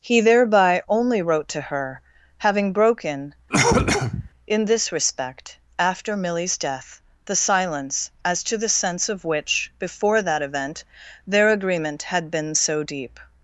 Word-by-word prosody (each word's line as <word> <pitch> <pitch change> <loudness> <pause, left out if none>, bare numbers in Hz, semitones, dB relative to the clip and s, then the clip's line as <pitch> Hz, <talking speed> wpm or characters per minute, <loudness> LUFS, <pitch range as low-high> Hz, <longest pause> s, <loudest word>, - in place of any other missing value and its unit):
He 235 -1 +4
thereby 215 -6 +5
only 230 0 +1
wrote 155 -3 -1
to 150 - -5
her, 135 -2 -7 0.4
having 205 -2 +1
broken, 155 -10 0 1.1
in 215 0 0
this 225 -3 +1
respect, 135 -4 -3 0.2
after 185 +4 -1
Milly's 175 -1 -2
death, 135 -1 -7 0.2
the 200 - -3
silence 170 -9 0
as 175 -1 0
to 225 - -2
the 225 +1 -3
sense 185 -2 +1
of 205 -6 -6
which, 155 -2 -1
before 210 +4 0
that 155 -5 -1
event, 140 +2 -6 0.4
their 205 +2 +4
agreement 175 -8 -1
had 170 -4 -4
been 155 -1 -2
so 150 -1 +2
deep. 145 -5 -9
180 Hz, 140 wpm, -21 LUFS, 150-210 Hz, 1.1 s, thereby